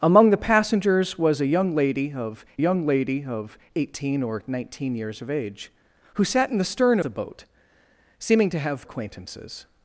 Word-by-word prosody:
Among 210 +7 +9
the 200 - +5
passengers 205 -5 +2
was 155 -3 +2
a 140 - +1
young 175 +4 +1
lady 140 -1 0
of 115 -5 -8
young 170 +2 +1
lady 135 -1 0
of 110 -5 -8 0.2
eighteen 140 -1 -3
or 110 -3 -5
nineteen 130 0 -5
years 110 -1 -8
of - - -11
age, 105 -9 -6 0.4
who 205 - +3
sat 255 +7 +2
in 235 - -2
the 185 - +1
stern 235 +4 +3
the 140 - -5
boat, 110 - -10 0.7
seeming 220 -4 +3
to 170 - -3
have 145 -4 -5
acquaintances. 105 -7 -12
145 Hz, 170 wpm, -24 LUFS, 130-190 Hz, 0.7 s, Among